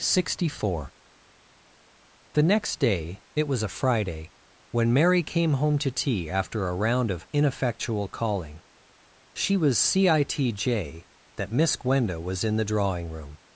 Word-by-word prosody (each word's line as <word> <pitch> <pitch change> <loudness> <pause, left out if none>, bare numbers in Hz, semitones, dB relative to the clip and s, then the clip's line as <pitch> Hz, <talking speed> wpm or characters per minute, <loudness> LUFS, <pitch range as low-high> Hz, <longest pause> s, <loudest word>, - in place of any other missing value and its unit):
Sixty 175 -4 +1
four 85 - -4 1.4
The 150 - +4
next 205 +7 +2
day 90 -3 0
(it 155 0 +1
was 135 -5 -1
a 110 - -1
Friday), 95 -9 -2 0.4
when 115 0 +2
Mary 175 +8 +5
came 160 -4 0
home 150 0 +3
to 140 -2 -1
tea 120 - -1
after 95 +2 -2
a 90 - -3
round 115 +3 +1
of 85 -3 -7
ineffectual 120 -7 0
calling 95 -9 -4 0.7
she 200 - +1
was 145 - +3
citj 120 - +2 0.3
that 100 +1 -5
Miss 155 +7 +3
Gwenda 125 -10 0
was 90 +2 -4
in 110 -1 0
the 110 0 +1
drawing 100 -5 -1
room. 75 -2 -12
115 Hz, 140 wpm, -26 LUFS, 95-145 Hz, 1.4 s, Mary